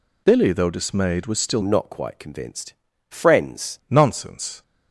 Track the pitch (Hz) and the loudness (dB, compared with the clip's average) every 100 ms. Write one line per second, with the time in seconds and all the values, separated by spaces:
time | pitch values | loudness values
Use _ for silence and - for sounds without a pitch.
0 | _ _ - 254 143 87 87 92 - 101 | _ _ 4 4 4 2 0 -2 -4 -2
1 | 92 87 87 110 - 120 98 104 - - | 0 -2 -4 -6 -2 -2 2 0 0 -10
2 | 60 - 76 67 60 - - _ _ _ | -10 -10 -16 -12 -12 -14 -18 _ _ _
3 | _ - 175 139 69 55 - - _ 131 | _ 0 4 4 2 -10 -14 -14 _ 4
4 | 143 - - - - - _ _ _ | 4 0 -14 -14 -14 -14 _ _ _